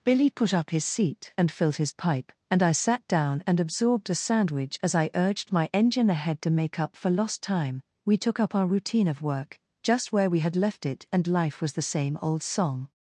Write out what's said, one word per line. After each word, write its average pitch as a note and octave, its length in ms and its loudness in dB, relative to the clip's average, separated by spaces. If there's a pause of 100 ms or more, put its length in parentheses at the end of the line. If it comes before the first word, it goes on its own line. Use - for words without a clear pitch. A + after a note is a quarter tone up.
Billy B3+ 260 4
put G#3+ 240 0
up E3+ 160 0
his D#3+ 160 0
seat - 520 -2
and E3+ 140 4
filled D#3 260 0
his D3+ 160 -2
pipe, C#3+ 380 -2 (180)
and F#3 140 4
I E3+ 80 4
sat A#3 360 0
down D3 380 0
and F3 140 2
absorbed A#3 500 0
a F3+ 60 0
sandwich D#3+ 680 -2
as F3 120 0
I D#3+ 200 2
urged F#3 360 -2
my E3 220 2
engine A#3 360 2
ahead D#3 320 -2
to E3+ 80 -2
make D#3+ 300 0
up D#3 160 -4
for - 140 -2
lost G#3 340 -2
time; C#3 380 -2 (240)
we G#3 120 4
took - 220 -2
up G#3+ 140 0
our F#3+ 120 2
routine G3 420 0
of C#3+ 140 -2
work C#3+ 380 -4 (220)
just A#3 300 0
where G3 160 2
we E3+ 120 2
had E3 160 -2
left G3+ 280 -2
it, C3+ 260 -6
and F3+ 160 0
life F3 360 -2
was D#3 100 -2
the D#3 100 -6
same C#3+ 380 -4
old D#3 220 -4
song. C3+ 460 -4 (220)